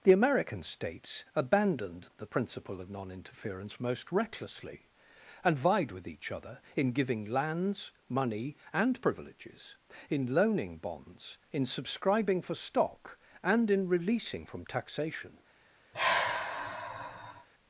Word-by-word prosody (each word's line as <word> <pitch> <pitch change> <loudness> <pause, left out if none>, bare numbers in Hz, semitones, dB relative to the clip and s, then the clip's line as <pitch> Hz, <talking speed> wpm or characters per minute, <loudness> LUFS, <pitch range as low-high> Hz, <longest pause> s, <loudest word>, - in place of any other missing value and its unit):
The 190 - +11
American 245 +9 +5
states - - -6
abandoned 180 - +2
the - - -10
principle 95 -2 -4
of 95 +1 -11
non 100 -2 -9
interference 95 +3 -9
most 125 +7 -3
recklessly, 220 +3 -3 0.5
and 175 -5 +5
vied 175 - +4
with 90 -1 -11
each 80 -3 -8
other - - -10
in 125 - +3
giving 125 -5 0
lands, 155 - -1 0.2
money, 125 +1 -1 0.2
and 250 +5 +3
privileges, - - -4 0.3
in 135 -6 0
loaning 135 - +3
bonds, 80 -5 -10
in 130 - 0
subscribing 190 - +2
for - - -4
stock, - - -1 0.2
and 220 +3 +5
in 195 -2 +4
releasing 190 +5 +1
from - - -12
taxation. - - -5
145 Hz, 115 wpm, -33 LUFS, -, 0.5 s, The